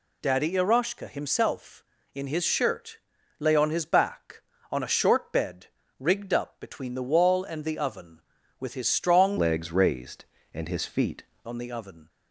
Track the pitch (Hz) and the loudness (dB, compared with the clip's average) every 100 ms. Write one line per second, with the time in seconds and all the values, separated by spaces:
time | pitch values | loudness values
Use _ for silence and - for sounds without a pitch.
0 | _ _ 139 135 156 185 185 233 233 - | _ _ -2 0 0 0 2 2 0 -10
1 | 110 143 147 - 220 95 - - _ _ | -10 -8 -4 0 0 -2 -10 -20 _ _
2 | _ 139 139 160 - - 240 76 - - | _ -10 -4 -4 -2 0 0 -2 -10 -20
3 | _ _ _ _ 151 156 151 165 165 180 | _ _ _ _ 2 4 2 0 2 2
4 | 113 - _ - _ _ _ 139 120 - | 2 -6 _ -20 _ _ _ -4 -2 0
5 | 180 247 - 147 101 90 - _ _ _ | 2 2 2 -2 -2 -8 -20 _ _ _
6 | 135 196 196 151 90 _ - - 127 123 | 0 0 2 -2 -2 _ -16 -8 -6 -4
7 | 127 160 180 185 185 156 151 156 143 101 | 2 4 4 2 -2 -6 -4 -2 -4 -4
8 | 85 80 _ _ _ _ 131 131 120 - | -16 -20 _ _ _ _ -8 -4 -2 -2
9 | 180 175 196 202 82 80 85 85 92 65 | 4 6 4 4 2 0 0 4 4 2
10 | 64 - - _ _ 85 87 90 - - | -10 -18 -20 _ _ -8 -6 -6 -4 -2
11 | 107 - - _ 113 120 120 120 98 82 | -2 -4 -16 _ -10 -10 -8 -8 -10 -18
12 | 78 _ _ | -20 _ _